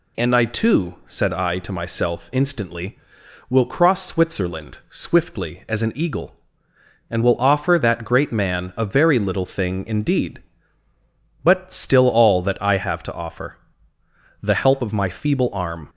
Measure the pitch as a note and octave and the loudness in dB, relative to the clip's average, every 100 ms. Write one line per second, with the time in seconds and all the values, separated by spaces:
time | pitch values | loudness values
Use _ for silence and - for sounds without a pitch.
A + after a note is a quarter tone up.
0 | _ - B2 B2 A#2+ - A3+ G#3 F2+ E2 | _ -4 0 2 0 0 2 2 0 -10
1 | - - G2 F2 F2+ F2+ - F2+ F2 - | -14 -2 -2 0 -2 -4 -6 -8 -6 -2
2 | F2 E2+ - C3 C3+ - F2+ E2+ F#2+ - | -2 -4 -4 -2 -2 -2 -6 -8 -10 -10
3 | _ - - - _ C3 B2 - F3 F3+ | _ -20 -20 -20 _ 2 2 4 4 4
4 | - - D#3+ - F2 E2 D2 - _ - | -2 0 0 0 -2 -4 -12 -18 _ -8
5 | - E3+ - - E2+ - - A2 A2+ B2 | 2 2 2 -8 -8 -10 -6 -2 -2 -2
6 | E3 G#2 D#2 _ _ _ _ _ _ _ | -4 -4 -8 _ _ _ _ _ _ _
7 | _ A#2 A#2+ A#2 C3 D3 - F3 A#2+ A#2 | _ 2 2 4 2 2 2 2 2 -2
8 | A2+ B2 D3 A2+ G2 F2+ F2+ - G#2+ C3+ | 0 0 2 0 0 -2 -4 -4 -2 2
9 | D#3+ C3 G2 F#2 F#2 - F2+ F#2 - G#2+ | 2 2 0 -2 -4 -2 -2 -2 -4 -2
10 | G#2+ F#3 E2+ - _ _ _ _ _ _ | 0 0 -2 -8 _ _ _ _ _ _
11 | _ _ _ _ D#3+ F#3+ - - - B2+ | _ _ _ _ 2 2 0 -4 2 4
12 | B2+ A2+ A2 F#2 F#2 F2+ G2+ G2 G2 E2 | 4 4 4 4 0 -2 -2 0 -2 -6
13 | - - E2+ - E2 - _ _ _ _ | -6 -8 -10 -8 -12 -12 _ _ _ _
14 | _ _ _ _ G2+ G2 C3+ C3+ A2+ G#2+ | _ _ _ _ -2 2 2 2 0 -2
15 | G2 - D3+ C3 B2 G2+ F2 E2+ D2+ | -2 -2 -2 0 0 -2 -6 -6 -12